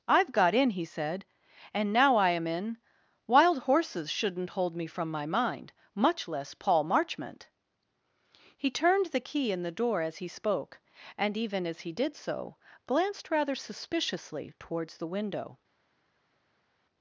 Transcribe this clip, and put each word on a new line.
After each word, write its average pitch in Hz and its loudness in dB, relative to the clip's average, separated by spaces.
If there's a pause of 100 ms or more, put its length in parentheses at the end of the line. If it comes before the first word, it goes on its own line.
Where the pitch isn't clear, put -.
"I've 320 4
got 185 4
in," 262 4
he 175 -4
said; 165 -4 (500)
"and 208 0
now 254 6
I 190 6
am 165 0
in, 196 -4 (480)
wild 302 6
horses 254 0
shouldn't 180 -4
hold 180 -2
me 165 -6
from 160 -6
my 151 -4
mind, 170 -2 (200)
much 254 0
less 143 -6
Paul 165 2
Marchmont." - -2 (1080)
He 269 -2
turned 359 4
the 285 -2
key 254 -2
in 180 -2
the 175 -4
door 226 0
as 160 -4
he 180 -8
spoke, - -4 (380)
and 208 0
even 202 -2
as 165 -6
he 170 -8
did 277 -2
so - -6 (300)
glanced 359 -2
rather 294 0
suspiciously 160 -6
towards 165 -6
the 165 -6
window. 180 -6 (1400)